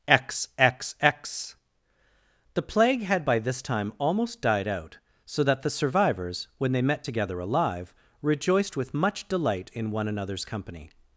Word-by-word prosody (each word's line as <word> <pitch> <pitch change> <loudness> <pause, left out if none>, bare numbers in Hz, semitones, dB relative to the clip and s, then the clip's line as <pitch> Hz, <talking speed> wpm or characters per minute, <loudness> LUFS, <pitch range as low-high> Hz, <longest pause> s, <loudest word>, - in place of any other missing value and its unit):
X - - +5
X - - +4
X - - +1 1.0
THE - - 0
PLAGUE 230 +2 +3
had 195 -3 +1
by 125 -6 +3
this 125 +3 -3
time 105 -5 -3
almost 230 +11 0
died 105 -3 +2
out, 90 -6 -5 0.3
so 150 - 0
that 135 -1 +2
the 150 - -1
survivors, 140 - +1
when 130 -2 0
they 130 -1 +1
met 145 +3 +1
together 105 -10 -3
alive, 90 - -1 0.3
rejoiced 150 +7 +2
with 130 0 -4
much 195 +8 0
delight 150 - -1
in 110 -2 -4
one 105 0 -2
another's 100 -2 -4
company. 85 -7 -10
130 Hz, 155 wpm, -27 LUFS, 100-155 Hz, 1.0 s, X